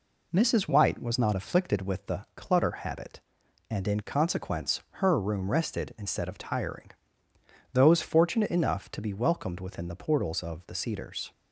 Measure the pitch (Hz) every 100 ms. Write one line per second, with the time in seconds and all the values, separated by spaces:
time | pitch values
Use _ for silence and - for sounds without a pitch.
0 | _ _ _ 170 240 226 - 139 107 -
1 | 120 120 110 95 - 180 - 101 95 92
2 | - 90 - - - 180 92 - - -
3 | - - _ _ _ _ _ 104 95 104
4 | - 143 170 - - 80 80 - _ -
5 | 190 139 98 101 92 139 160 - 78 -
6 | 101 - 87 - - 131 87 - - -
7 | _ _ _ _ _ - _ 127 143 170
8 | - 160 170 226 208 175 117 92 - -
9 | 107 98 127 175 98 87 90 - 87 87
10 | - 151 90 82 85 82 - 87 - 101
11 | 55 - - _ _